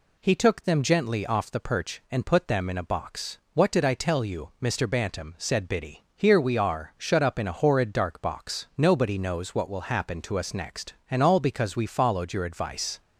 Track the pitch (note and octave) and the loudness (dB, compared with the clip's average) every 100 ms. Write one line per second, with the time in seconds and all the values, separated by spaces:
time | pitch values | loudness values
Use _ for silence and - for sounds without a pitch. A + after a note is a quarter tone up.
0 | _ _ - F3+ A#3 - - D#3 C3 E3+ | _ _ 0 6 4 4 0 2 4 2
1 | A2+ A2+ F#2+ A2 - A2+ - G#2 - - | 2 -2 0 -2 -2 -8 -2 -2 -2 -12
2 | _ C3 - F3 - G#2 F#2 F2+ F2 F2 | _ -4 2 2 2 -2 0 -4 -2 -4
3 | - - - - _ D3 G3 F#3 C#3 C3 | -4 -12 -12 -14 _ 2 2 4 2 0
4 | E3 D3+ G#2+ E2+ D2+ _ B2+ - A#2 B2 | -2 -2 -2 -6 -10 _ -4 -2 0 0
5 | G2+ - D#2 E2 - A#2+ F2+ F2+ D2+ - | -2 -6 -14 -10 -2 -2 -2 -6 -6 -18
6 | _ _ G3+ G3+ B2+ A#2 G2 D#2+ D#2 _ | _ _ 6 6 4 0 0 -2 -8 _
7 | - D#3+ C3+ - G2+ E2+ D3+ C3+ A#2 A2+ | 0 2 2 0 -4 2 4 4 2 0
8 | F2+ - E2+ - - - - - D#3+ D#3+ | -2 -2 -6 -6 -10 -10 -8 2 4 4
9 | A2 G2 F#2+ F2 F#2 A#2 F2 G2 - A2+ | 2 0 -2 -4 -4 -4 -4 -6 -4 -4
10 | - E2+ - G2 E2+ G2+ E2+ - - - | -4 -8 -4 -4 -2 -8 -8 -12 -16 -18
11 | _ C3 D3 F#3 C3+ - G#2+ A#2+ A2 - | _ 2 4 4 2 -2 -4 -2 -4 0
12 | B2+ F#2+ F2 G2+ F2 - D#2 C2 - - | 2 0 -2 -4 -6 -6 -8 -6 -10 -10
13 | _ | _